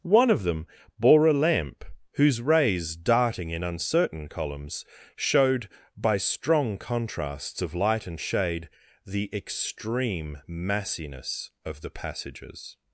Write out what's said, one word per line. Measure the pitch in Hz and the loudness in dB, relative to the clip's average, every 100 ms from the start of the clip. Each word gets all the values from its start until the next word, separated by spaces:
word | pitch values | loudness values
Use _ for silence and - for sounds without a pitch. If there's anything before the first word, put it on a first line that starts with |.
One | 165 214 254 | 6 6 6
of | 156 | 4
them | 90 80 78 - - - | 2 -2 -6 -16 -20 2
bore | 117 151 156 | 6 8 8
a | |
lamp, | 147 160 120 73 - - - - | 4 2 0 -2 -8 -14 -14 -8
whose | - 147 117 | 2 4 4
rays | 123 160 131 90 80 | 2 4 4 0 -2
darting | 85 85 120 120 113 82 | -4 2 4 2 -2 -6
in | 82 | -4
uncertain | 87 85 - 170 180 80 76 | -4 -4 0 2 2 -4 -8
columns, | - 76 71 73 - - - - | -4 -4 -4 -8 -12 -14 -20 -20
showed, | - - 143 131 131 113 - _ | -6 0 2 4 0 -4 -20 _
by | - 110 101 | -2 0 0
strong | - - - 160 127 98 | -2 -4 2 2 2 -4
contrasts | - 120 117 - 73 73 - - | -4 -4 -2 -4 -4 -6 -10 -6
of | 87 | -4
light | 85 101 110 92 | 0 0 0 -4
and | 82 | -8
shade, | - 110 90 85 80 _ _ _ | -2 0 0 -2 -8 _ _ _
the | - 101 104 | -4 -4 -2
extreme | 104 - - - - 110 120 127 90 78 71 - | -6 -6 -6 -6 -6 -4 -2 -2 -2 -6 -8 -8
massiness | 85 90 101 98 - 73 67 - - - _ 80 | -4 -2 -2 -4 -8 -8 -8 -8 -8 -12 _ -10
of | 76 | -8
the | 71 | -8
passages. | - 80 76 80 67 - - - - _ | -8 -8 -8 -10 -12 -16 -16 -18 -20 _